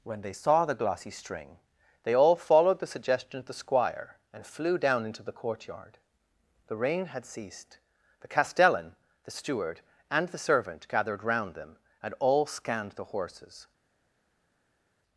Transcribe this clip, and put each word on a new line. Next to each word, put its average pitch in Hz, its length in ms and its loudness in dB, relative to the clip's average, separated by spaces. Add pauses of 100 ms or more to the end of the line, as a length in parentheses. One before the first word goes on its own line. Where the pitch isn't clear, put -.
When 107 180 -8
they 98 120 -8
saw 156 340 4
the 147 100 -2
glossy 104 360 -2
string, - 480 -12 (460)
they 117 100 2
all 156 220 8
followed 170 420 6
the 160 80 -6
suggestion 127 540 -4
of 117 60 -18
the 123 60 -12
Squire - 640 -2 (160)
and 107 140 -18
flew 170 320 -4
down 127 260 2
into 110 180 -10
the 101 100 -10
courtyard. - 680 -10 (680)
The 113 100 -8
rain 160 300 -2
had 131 180 -12
ceased; - 540 -16 (420)
the - 80 -18
castellan, 143 680 2 (300)
the - 100 -14
steward, 92 460 -6 (280)
and 160 200 0
the 165 100 -12
servant 92 480 0
gathered 107 380 -2
round 110 300 -2
them 78 240 -16 (220)
and 107 200 -8
all 143 260 4
scanned 110 460 -6
the - 180 -12
horses. - 560 -10 (1500)